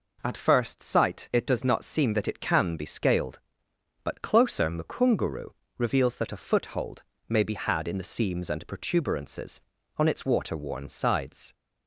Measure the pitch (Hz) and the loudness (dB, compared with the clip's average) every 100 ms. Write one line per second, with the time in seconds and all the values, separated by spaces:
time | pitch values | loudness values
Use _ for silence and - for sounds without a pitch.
0 | _ _ 123 - - 135 120 - - 180 | _ _ -6 -2 4 4 4 -2 2 4
1 | 107 - - 120 - 123 131 117 - - | 2 0 0 0 2 0 2 0 2 2
2 | 131 107 - - - 165 92 82 76 - | 2 2 -2 -6 0 2 2 -2 -2 0
3 | 139 101 67 - _ _ _ _ _ _ | 2 2 0 -10 _ _ _ _ _ _
4 | - - - 220 247 - 80 82 - - | -8 -6 2 4 4 2 0 -2 -8 0
5 | 254 196 92 64 50 _ _ - 117 135 | 2 4 0 -2 -8 _ _ -4 0 2
6 | 127 - 110 104 - 208 - - 58 - | 2 0 -4 -6 0 0 0 -6 -6 -10
7 | _ _ _ 113 101 104 - 85 80 95 | _ _ _ 0 2 -2 -2 -2 -2 -4
8 | 90 - 104 90 87 80 - - - 175 | -2 0 0 0 -2 -4 -4 -8 -2 0
9 | 120 78 71 - - - _ _ _ - | 0 -2 -4 -6 -4 -6 _ _ _ -2
10 | 156 - 135 110 - 80 71 67 67 - | 0 0 0 0 0 -6 -4 -6 -4 -2
11 | 123 92 69 - - _ _ _ | 0 0 -2 -6 -8 _ _ _